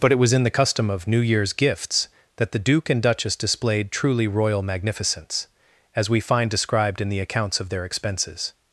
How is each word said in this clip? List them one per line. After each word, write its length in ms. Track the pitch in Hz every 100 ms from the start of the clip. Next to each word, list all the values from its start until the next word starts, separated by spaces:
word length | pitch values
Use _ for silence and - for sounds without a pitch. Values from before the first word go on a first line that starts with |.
But 100 | 135
it 80 | 131
was 140 | 123
in 80 | 131
the 160 | 120
custom 340 | - 135 - 110
of 200 | 98 95
New 100 | 117
Year's 320 | 117 110 101
gifts 560 | - 143 101 - - - _ _ -
that 160 | 117
the 60 | 113
duke 300 | 98 156 -
and 140 | 123
duchess 320 | 120 113 104
displayed 560 | - 107 - 120 107 101
truly 380 | - 139 120 107
royal 340 | 104 107 104
magnificence, 840 | 98 92 104 - 98 - 80 - - _ _ _ _
as 160 | - 101
we 120 | 113
find 280 | - 123 113
described 520 | 104 - 113 104 98
in 80 | 101
the 100 | 98
accounts 400 | 95 117 104 -
of 100 | 92
their 160 | 95
expenses. 680 | 90 - 107 95 - - - _ _